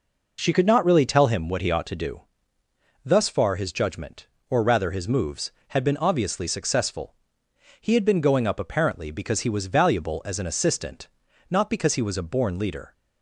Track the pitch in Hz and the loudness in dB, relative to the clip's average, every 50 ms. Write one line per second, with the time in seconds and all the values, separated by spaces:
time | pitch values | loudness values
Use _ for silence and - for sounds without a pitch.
0 | _ _ _ _ _ _ _ - - - 160 - 180 202 220 240 165 175 180 165 | _ _ _ _ _ _ _ -4 -4 0 2 4 4 4 4 4 6 6 6 6
1 | 135 - - 143 143 120 117 87 80 82 92 90 95 90 82 82 - - 98 82 | 4 6 6 4 6 6 4 0 0 -2 -2 -2 0 0 0 0 -2 -4 -6 -6
2 | 85 71 60 - _ _ _ _ _ _ _ _ _ _ _ _ _ _ _ _ | -4 -6 -6 -10 _ _ _ _ _ _ _ _ _ _ _ _ _ _ _ _
3 | _ 123 165 214 214 - - 147 120 101 95 92 101 92 - - 110 95 - - | _ 2 2 2 2 2 0 2 2 2 2 -2 -4 -6 -2 -2 -2 -2 -2 -8
4 | 80 67 - - - _ _ _ _ _ 131 123 107 113 120 110 95 85 87 98 | -14 -14 -14 -20 -20 _ _ _ _ _ -2 0 4 4 2 2 2 -2 -2 -4
5 | 87 101 131 135 90 73 71 - - - _ _ _ _ - 139 127 143 139 - | -2 0 0 0 0 -2 -6 -8 -12 -12 _ _ _ _ -4 -2 0 0 -2 0
6 | 156 185 190 139 104 87 - - 90 80 - 98 - - - 131 - - - 78 | 0 0 0 0 -2 -2 -4 -6 -6 -6 -6 -6 -4 -2 -2 0 -2 -2 -6 -8
7 | 71 - _ _ _ _ _ _ _ _ _ _ _ - - _ - - 226 240 | -10 -10 _ _ _ _ _ _ _ _ _ _ _ -20 -20 _ -2 2 2 2
8 | 196 208 202 175 135 147 139 131 117 104 95 - 98 - - 151 165 135 95 - | 4 2 2 4 2 2 2 2 2 0 -2 -2 -6 -4 -2 0 0 0 -2 -4
9 | 82 76 78 101 98 - 113 - - 120 104 104 95 95 92 147 175 175 120 87 | -10 -8 -8 -8 -4 -4 -4 -2 -2 -2 -2 -2 -4 0 2 2 2 4 2 0
10 | - 82 78 80 - 104 92 98 95 85 - - - 170 - - - 69 67 _ | -2 -4 -6 -6 -6 -8 -6 -6 -6 -4 -4 0 0 0 0 -2 -8 -12 -12 _
11 | - _ _ _ _ _ _ _ _ _ 175 190 214 - 240 - - 151 - - | -20 _ _ _ _ _ _ _ _ _ -2 -2 0 0 -2 0 0 0 0 0
12 | 117 101 92 92 87 80 - 131 127 101 87 90 107 98 73 69 - - _ _ | -2 -2 -4 -6 -6 -4 -2 -2 0 0 -2 -2 -4 -4 -4 -8 -14 -14 _ _
13 | _ _ _ _ | _ _ _ _